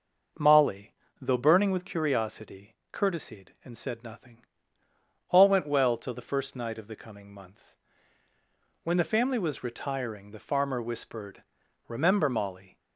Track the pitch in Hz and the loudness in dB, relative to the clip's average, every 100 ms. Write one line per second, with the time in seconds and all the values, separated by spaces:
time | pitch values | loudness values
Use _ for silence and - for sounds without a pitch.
0 | _ _ _ - 147 151 139 98 104 _ | _ _ _ 0 6 6 6 0 -12 _
1 | _ _ 123 127 139 180 202 185 180 165 | _ _ -2 2 4 4 4 -2 -4 -4
2 | 151 127 110 - 107 98 101 _ _ - | 0 0 0 -6 -12 -14 -16 _ _ -2
3 | 196 170 - 101 92 _ 135 117 139 110 | -2 -2 -8 -12 -18 _ -12 -6 -6 -6
4 | 113 107 123 117 _ _ _ _ _ _ | -10 -14 -20 -20 _ _ _ _ _ _
5 | _ _ _ 180 196 196 151 143 127 120 | _ _ _ 6 8 6 2 2 2 2
6 | - 120 - 139 135 123 117 110 104 110 | -4 -8 -2 -2 -2 -6 -6 -6 -10 -12
7 | 113 101 101 101 92 101 - _ _ _ | -12 -16 -14 -16 -16 -20 -20 _ _ _
8 | _ _ _ _ _ _ _ _ - 180 | _ _ _ _ _ _ _ _ -2 0
9 | - 220 254 247 175 131 120 - 143 135 | 2 0 0 0 -2 -4 -8 -6 -6 -4
10 | 120 104 101 104 - 139 139 127 117 117 | -4 -8 -12 -16 -4 -2 0 -2 -4 -6
11 | - 113 101 - _ _ _ _ _ 120 | -6 -10 -10 -14 _ _ _ _ _ -2
12 | 165 202 147 120 101 92 98 _ _ | 0 2 0 0 -2 -6 -20 _ _